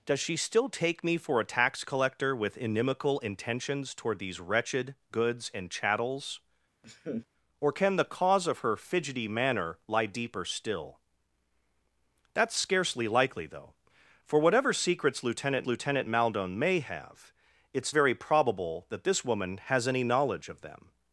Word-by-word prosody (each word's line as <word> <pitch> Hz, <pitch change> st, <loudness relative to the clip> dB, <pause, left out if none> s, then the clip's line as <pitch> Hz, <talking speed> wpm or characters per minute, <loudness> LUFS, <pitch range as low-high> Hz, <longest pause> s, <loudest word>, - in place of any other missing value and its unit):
"Does 140 Hz, -1 st, +1 dB
she 165 Hz, +4 st, -1 dB
still 225 Hz, +10 st, +2 dB
take 170 Hz, -4 st, -1 dB
me 170 Hz, 0 st, +2 dB
for 160 Hz, -, 0 dB
a -, -, 0 dB
tax 125 Hz, +2 st, +2 dB
collector 135 Hz, 0 st, 0 dB
with 105 Hz, -4 st, -3 dB
inimical 130 Hz, +5 st, 0 dB
intentions 125 Hz, +6 st, -4 dB
toward 110 Hz, -3 st, -4 dB
these 95 Hz, -2 st, -8 dB
wretched 125 Hz, +8 st, -1 dB, 0.2 s
goods 120 Hz, +1 st, -1 dB
and 90 Hz, -2 st, -8 dB
chattels; 120 Hz, +9 st, -1 dB, 1.2 s
or 145 Hz, 0 st, +3 dB
can 195 Hz, +2 st, +2 dB
the 155 Hz, -, +4 dB
cause 185 Hz, +2 st, +2 dB
of -, -, 0 dB
her -, -, 0 dB
fidgety 135 Hz, -11 st, -3 dB
manner 115 Hz, -7 st, 0 dB
lie 110 Hz, 0 st, +2 dB
deeper 120 Hz, +4 st, -6 dB
still. -, -, -5 dB, 1.3 s
That's 225 Hz, 0 st, +3 dB
scarcely 175 Hz, -, +2 dB
likely, 125 Hz, -7 st, +2 dB
though; 75 Hz, -, -17 dB, 0.5 s
for 150 Hz, -, +3 dB
whatever 230 Hz, -, +5 dB
secrets 175 Hz, -2 st, +1 dB
Lieutenant 130 Hz, +2 st, -1 dB
Lieutenant 130 Hz, 0 st, -1 dB
Maldon 110 Hz, -4 st, +1 dB
may 180 Hz, +5 st, +3 dB
have, -, -, -12 dB, 0.4 s
it's 135 Hz, +1 st, -2 dB
very 140 Hz, -5 st, +5 dB
probable 100 Hz, -, +1 dB
that -, -, -9 dB
this 190 Hz, -5 st, +2 dB
woman 100 Hz, -6 st, -2 dB
has 130 Hz, +3 st, 0 dB
any 130 Hz, -1 st, +1 dB
knowledge 120 Hz, +1 st, +1 dB
of -, -, -14 dB
them." -, -, -18 dB
130 Hz, 150 wpm, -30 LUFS, 115-150 Hz, 1.3 s, whatever